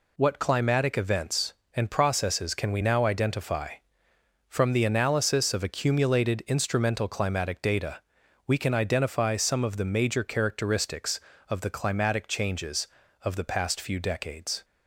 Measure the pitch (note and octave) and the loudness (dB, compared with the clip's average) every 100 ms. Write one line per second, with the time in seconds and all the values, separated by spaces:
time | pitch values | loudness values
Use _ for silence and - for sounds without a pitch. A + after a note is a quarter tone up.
0 | _ - C#3+ - - B2+ A#2+ B2 C3+ A#2+ | _ 0 0 2 2 4 4 2 2 -2
1 | G2 F#2+ D#2+ - - _ _ - A2+ - | 0 0 0 -4 -4 _ _ -4 -2 2
2 | C#3+ C3 G2 - E2+ - G#2+ G2+ G#2 A#2+ | 2 2 0 -2 -4 -2 -2 0 2 4
3 | A#2 G2+ G#2+ G2+ - D#2+ D2 - _ _ | 2 2 0 -2 -4 -6 -6 -14 _ _
4 | _ _ _ _ _ - B2+ B2 A2 A2 | _ _ _ _ _ 0 2 4 2 4
5 | B2+ D3 - C#3 C3 G2 F#2+ - C#3+ C#3+ | 2 2 2 0 0 -2 -4 -2 0 2
6 | C3+ B2+ A#2 A2+ - C#3 - B2 A#2 A#2 | 4 4 2 -2 -2 -2 0 2 2 0
7 | G#2 - G2 F#2+ F2+ F2+ G#2+ G#2 E2 - | -2 0 0 0 -2 -2 0 0 -2 -10
8 | _ _ _ _ - C3+ C3 A#2+ G#2+ B2 | _ _ _ _ -2 0 2 2 2 2
9 | C3+ - A2+ A2 - C3 A#2+ G2+ F#2+ G#2+ | 2 2 0 2 0 0 -2 -2 0 2
10 | B2 B2 - - G#2+ - G#2 G#2+ - D2 | 2 0 -2 0 0 0 0 0 -2 -6
11 | - - - - _ G2+ G2 - G#2 G2 | -6 -8 -10 -20 _ -4 -4 -2 -2 0
12 | G#2+ G#2+ - - G2+ F2+ D#2+ D2+ - _ | 0 0 -4 -4 -2 -4 -4 -6 -8 _
13 | _ _ G#2 F#2 F2 G2+ F2+ - - F#2 | _ _ -6 -4 -4 -2 -2 -4 -4 -4
14 | F#2 E2 E2 D#2 - - _ _ | -4 -6 -8 -10 -10 -10 _ _